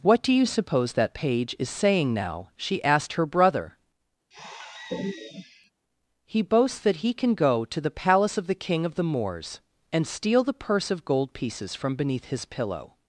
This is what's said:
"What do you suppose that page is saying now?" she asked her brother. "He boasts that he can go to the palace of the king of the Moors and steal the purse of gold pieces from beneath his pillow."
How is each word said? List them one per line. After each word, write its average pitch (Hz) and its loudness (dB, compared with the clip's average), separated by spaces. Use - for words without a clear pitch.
"What 214 6
do 262 2
you 254 4
suppose 131 0
that 113 2
page 123 -2
is 131 -2
saying 175 2
now?" 87 -6
she - -6
asked 147 2
her 165 0
brother. 151 2
"He 220 -2
boasts 233 2
that 190 0
he 240 0
can 240 2
go 127 2
to - -6
the 147 -4
palace 190 4
of 175 -4
the 185 -2
king 165 -2
of 170 -4
the 175 0
Moors 104 -4
and 160 0
steal 233 2
the 262 -2
purse - -2
of 175 -4
gold 135 0
pieces 107 -6
from 135 -4
beneath 131 -2
his - -6
pillow." 95 -6